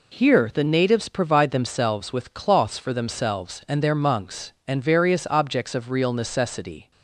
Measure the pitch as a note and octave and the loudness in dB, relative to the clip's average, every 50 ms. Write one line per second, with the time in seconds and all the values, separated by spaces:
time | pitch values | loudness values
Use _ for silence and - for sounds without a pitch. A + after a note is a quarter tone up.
0 | _ _ - - B3 C#4+ C4+ E3+ A#2 A2 - D3+ D3 D3+ D#3 E3 F3+ F#3+ A3+ G#3+ | _ _ -2 2 4 6 6 6 4 2 0 -2 0 2 4 4 4 4 2 0
1 | - - - - F#3 D3+ D#3 D3 D3 C#3 C#3+ B2+ B2 - - - A#2+ A2+ G#2+ G#2 | 0 -6 -4 -4 0 2 4 4 4 4 2 -2 -2 -2 -2 -2 0 0 -2 -4
2 | G2 - - B2+ - - _ - - - G3+ E3 A2+ G#2+ - - - C3 B2+ B2 | -6 -6 -8 -8 -8 -8 _ -6 0 4 4 4 4 0 -4 -8 -6 -6 -4 -4
3 | A#2 A2+ - - C3 A2 G2+ F#2+ F2+ - - - - - C#3+ D3 D3 D3+ D3+ D3 | -4 -6 -4 -4 -2 -2 -2 -4 -6 -10 -14 -16 -8 -4 -2 0 0 0 0 2
4 | C#3+ C#3+ C3 G#2+ F#2 F#2+ - - - - _ _ _ - C3+ C#3 B2 D#3 D#3+ E3+ | 2 0 0 0 -4 -8 -14 -16 -16 -16 _ _ _ -4 -4 -2 0 2 2 4
5 | F3 F3+ F3+ D#3+ - - C#3+ D3+ D3 C3+ - B2+ A#2+ - - B2+ A#2 A#2+ C3 C3 | 4 2 0 0 -2 0 0 0 0 0 -4 -4 -4 -4 -6 -6 -6 -2 -2 0
6 | B2+ B2 A#2+ A#2+ A2+ - - C3+ B2 A#2 - - F2+ F#2 D#2 D#2 - _ _ _ | 0 0 0 -2 -4 -4 -2 -2 -2 -2 -4 -10 -10 -10 -14 -14 -18 _ _ _